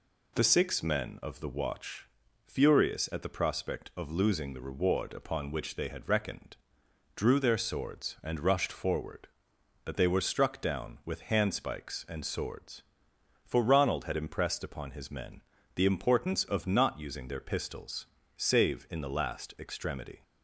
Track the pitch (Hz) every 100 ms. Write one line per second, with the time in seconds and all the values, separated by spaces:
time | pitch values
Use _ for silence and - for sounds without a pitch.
0 | _ _ _ - 110 - - - 80 73
1 | 58 50 73 69 76 65 67 - - -
2 | - _ _ _ _ - 147 143 80 50
3 | - 87 82 - 82 - - 69 - -
4 | 73 82 107 85 69 64 65 67 90 71
5 | 52 50 - 80 71 76 - - 69 69
6 | 57 107 - 50 - - _ _ _ _
7 | _ - 113 139 131 110 - 73 58 50
8 | - - - 80 85 92 - - 95 85
9 | 53 50 - _ _ _ _ _ - 80
10 | 90 92 - - 135 - 85 71 55 58
11 | - 80 - 110 104 - 67 50 - -
12 | - 82 76 - 67 50 - - _ _
13 | _ _ _ _ _ 123 113 135 139 78
14 | 73 78 78 - 87 - - - 71 67
15 | 69 69 53 52 _ _ _ - 95 95
16 | - 123 - 95 - 95 92 104 127 76
17 | 73 67 64 67 - 92 - - - -
18 | - _ _ - - 123 92 65 - 82
19 | 71 71 67 58 - - 73 - 82 69
20 | 57 - _ _